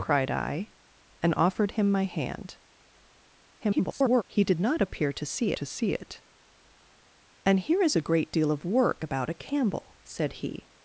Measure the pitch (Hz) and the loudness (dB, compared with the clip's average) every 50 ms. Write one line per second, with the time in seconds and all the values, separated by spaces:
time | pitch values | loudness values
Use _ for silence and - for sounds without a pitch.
0 | - - 151 139 135 127 127 135 113 123 139 160 214 - _ _ _ _ _ _ | 0 2 2 2 2 0 -2 -2 -2 -2 -4 -6 -6 -8 _ _ _ _ _ _
1 | _ _ _ _ - 175 - - 160 190 - - 208 202 - - 202 202 196 196 | _ _ _ _ 2 2 4 4 2 2 4 2 -2 0 2 0 2 2 2 2
2 | 190 185 - 160 131 - - - - 185 - - _ _ _ _ _ _ _ _ | 0 -2 -2 -2 -2 -2 -4 -8 -10 -14 -16 -18 _ _ _ _ _ _ _ _
3 | _ _ _ _ _ _ _ _ _ _ _ _ - 208 196 202 185 - - - | _ _ _ _ _ _ _ _ _ _ _ _ -2 0 0 0 0 -2 0 0
4 | 277 214 247 240 - _ - 208 202 - 180 160 180 240 311 320 208 - - - | 2 4 4 2 0 _ 0 0 2 2 2 2 2 0 2 0 0 -2 0 -2
5 | 151 143 139 - 151 - - - 240 202 - - - - - - 233 202 - - | -2 -2 -2 -4 -8 -8 -4 -2 -2 -2 -2 -2 -4 -8 -6 -4 -2 -2 -2 -4
6 | - _ - - _ _ _ _ _ _ _ _ _ _ _ _ _ _ _ _ | -6 _ -18 -20 _ _ _ _ _ _ _ _ _ _ _ _ _ _ _ _
7 | _ _ _ _ _ _ _ _ _ 196 196 190 - - 320 392 381 311 - 170 | _ _ _ _ _ _ _ _ _ 2 2 2 2 2 2 2 2 2 2 0
8 | 151 - 165 165 - - - 170 156 151 151 147 - 175 208 262 240 165 - - | 2 2 2 2 0 0 0 0 2 2 0 -2 -2 0 0 2 2 2 0 -2
9 | 160 143 139 135 127 147 175 _ - - 277 294 262 208 - - - - - _ | -6 -6 -4 -4 -4 -4 -6 _ -6 -4 -2 0 0 0 0 -2 -8 -10 -20 _
10 | _ - - - 160 139 - - - - - - - _ _ _ | _ -14 -4 -4 -4 -4 -2 -6 -8 -8 -8 -8 -14 _ _ _